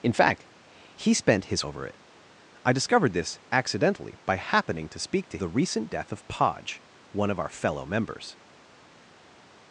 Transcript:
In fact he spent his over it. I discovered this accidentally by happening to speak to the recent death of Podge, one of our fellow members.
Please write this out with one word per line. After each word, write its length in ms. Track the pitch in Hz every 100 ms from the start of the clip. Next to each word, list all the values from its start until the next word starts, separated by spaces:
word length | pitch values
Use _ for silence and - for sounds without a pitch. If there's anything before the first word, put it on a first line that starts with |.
In 120 | 123
fact 340 | - 160 98 - - - - - -
he 180 | -
spent 300 | 226 - 104
his 160 | - 92
over 260 | 71 71 64
it. 100 | - - - - - - -
I 80 | 127
discovered 400 | 127 - 240 143
this 260 | 87 82 - -
accidentally 640 | 123 - 104 156 202 53 -
by 100 | -
happening 540 | 95 - 214 - 82 78
to 100 | -
speak 300 | - 190 -
to 80 | 87
the 100 | 90
recent 420 | 98 175 226 220
death 220 | 80 -
of 140 | 107 -
Podge, 520 | - 123 73 - - - - -
one 200 | 101 101
of 100 | 90
our 80 | 73
fellow 380 | - 101 73 95
members. 500 | 202 104 - - - - - - - - - - - - - - - -